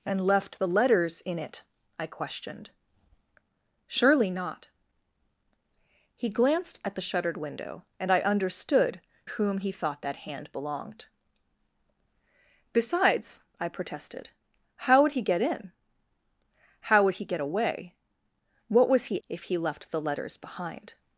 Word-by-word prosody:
"And 195 -1 -1
left 195 0 +1
the 190 - 0
letters 175 -5 +3
in 175 -2 -5
it?" 155 - -10 0.3
I - - -4
questioned. - - -9 1.2
"Surely 255 -5 +5
not!" 180 0 -7 1.4
He 240 - -3
glanced 275 - +2
at 200 0 -4
the 190 - -5
shuttered 180 -2 -2
window, 155 +4 -9
and 185 0 -3
I 185 - +6
understood 205 - +2 0.3
whom 205 -3 -1
he 195 0 -3
thought 155 -6 -5
that 140 0 -6
hand 145 -2 -10
belonged. 150 +10 -8 1.7
"Besides," 345 +12 +3 0.2
I - - -3
protested, - - -7 0.5
"how 260 +1 +7
would 300 0 +2
he 260 - -1
get 180 -5 +1
in? 190 -5 -2 1.1
How 215 -2 +7
would 190 -2 +3
he 205 - -7
get 175 -5 -4
away? 180 +3 -2 0.7
What 240 +4 +6
was 260 -2 +5
he 195 - -3
if 175 - -8
he 180 - -1
left 160 -3 -5
the 160 - -2
letters 145 -2 -4
behind?" - - -11
195 Hz, 135 wpm, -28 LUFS, 175-235 Hz, 1.7 s, how